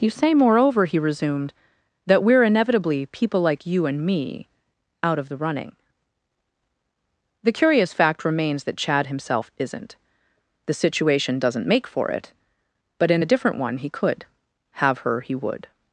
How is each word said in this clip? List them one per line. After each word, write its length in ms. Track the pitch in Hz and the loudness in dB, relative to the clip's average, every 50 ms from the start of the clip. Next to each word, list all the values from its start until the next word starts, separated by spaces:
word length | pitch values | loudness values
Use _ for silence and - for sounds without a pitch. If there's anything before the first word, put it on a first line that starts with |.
You 80 | 220 220 | -2 -2
say 240 | - - 302 311 320 | -2 0 2 4 4
moreover," 520 | 285 269 233 220 233 262 285 254 214 190 | 6 6 6 6 6 4 4 4 2 0
he 120 | 156 - | 2 0
resumed, 560 | 160 151 156 151 - 156 147 143 143 143 139 _ _ _ _ _ _ _ _ _ _ _ | 0 0 -2 -2 -2 -2 -4 -2 -4 -6 -8 _ _ _ _ _ _ _ _ _ _ _
"that 160 | 185 190 - 196 | 2 2 4 4
we're 200 | 220 254 254 240 | 4 4 4 4
inevitably, 600 | 214 214 220 226 240 240 214 170 165 147 139 139 | 4 2 2 2 2 0 0 0 -2 -2 -2 -4
people 340 | - - - 233 220 - 190 | -8 -4 -4 -4 -2 0 0
like 280 | 175 165 147 - - | 0 0 -2 -2 -4
you 180 | 170 180 185 165 | -4 -2 -2 0
and 180 | 143 143 147 156 | -2 -2 -4 -4
me, 460 | 185 196 160 131 - - - - _ _ _ _ _ _ _ _ _ _ _ - | -2 -2 -4 -4 -6 -10 -14 -18 _ _ _ _ _ _ _ _ _ _ _ -2
out 160 | 170 160 151 | -2 -2 -2
of 100 | 135 139 | -4 -8
the 80 | 143 | -8
running. 380 | 135 156 160 151 131 - - _ _ _ _ _ _ _ _ _ _ _ _ _ _ _ _ _ _ _ _ _ _ _ _ _ _ _ _ _ _ _ _ _ _ - | -6 -6 -6 -4 -6 -8 -12 _ _ _ _ _ _ _ _ _ _ _ _ _ _ _ _ _ _ _ _ _ _ _ _ _ _ _ _ _ _ _ _ _ _ -2
The 80 | 233 | -2
curious 420 | 220 - 311 320 311 254 190 165 - | 2 4 2 4 4 4 2 2 2
fact 320 | - 170 156 156 - - | 2 2 2 2 0 -2
remains 380 | 160 160 160 156 151 143 143 - | -2 0 0 0 -2 -2 -4 -6
that 140 | - - | -8 -6
Chad 300 | - - - 147 139 143 | -6 -2 0 0 0 0
himself 440 | 135 135 139 - - 131 113 - - _ | -2 -6 -10 -4 -2 -2 -2 -2 -6 _
isn't. 400 | _ 135 123 - - - - - _ _ _ _ _ _ _ _ _ _ _ _ _ _ | _ -8 -8 -6 -12 -14 -16 -20 _ _ _ _ _ _ _ _ _ _ _ _ _ _
The 80 | - 151 | -6 -2
situation 640 | - - 165 - - 160 156 143 143 - - 127 | 0 0 -2 0 0 0 2 2 0 0 -2 -4
doesn't 300 | 131 127 123 120 120 - | -2 -2 -2 -2 -2 -2
make 180 | - 214 262 - | 0 0 0 -2
for 240 | - - 139 - - | -4 -6 -6 -4 -4
it, 240 | - - - - _ _ _ _ _ _ _ _ _ _ _ _ _ | -4 -6 -8 -12 _ _ _ _ _ _ _ _ _ _ _ _ _
but 140 | _ 170 165 | _ 2 2
in 120 | 170 170 | 2 2
a 80 | 165 160 | 2 2
different 300 | 254 262 - 220 - - | 0 0 0 -4 -2 -2
one 200 | 135 117 123 135 | -4 -4 -4 -6
he 100 | 135 143 | -8 -10
could 360 | - - - 175 - - - _ _ _ _ _ _ _ _ _ _ | -6 -2 -2 -2 -2 -4 -10 _ _ _ _ _ _ _ _ _ _
have 240 | - 143 135 131 - | 0 0 0 0 0
her 200 | - 120 117 120 | -2 -4 -4 -4
he 160 | 127 - 135 | -4 -6 -8
would." 320 | 127 131 104 - - - _ _ _ _ _ | -6 -4 -6 -8 -8 -14 _ _ _ _ _